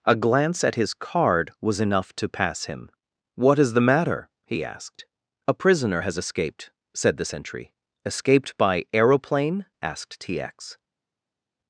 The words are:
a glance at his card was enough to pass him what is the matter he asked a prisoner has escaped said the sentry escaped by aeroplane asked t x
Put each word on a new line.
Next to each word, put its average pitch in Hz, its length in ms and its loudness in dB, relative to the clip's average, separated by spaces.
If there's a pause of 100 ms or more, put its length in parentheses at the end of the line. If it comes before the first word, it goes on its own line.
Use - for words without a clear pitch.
a 117 100 6
glance 131 480 0
at 123 120 0
his 110 180 -2
card 95 580 0 (100)
was 104 180 -2
enough 101 380 0
to 107 100 -4
pass 90 380 -6
him 64 240 -12 (460)
what 135 240 4
is 127 140 2
the 120 80 4
matter 127 480 2 (160)
he 82 180 -4
asked - 420 -14 (420)
a 139 60 0
prisoner 127 480 2
has 90 180 -4
escaped - 540 -6 (220)
said - 240 2
the - 80 -4
sentry - 480 -12 (300)
escaped - 540 0
by 92 340 2
aeroplane 143 760 0 (160)
asked - 380 -12
t 82 200 -6
x - 400 -14 (920)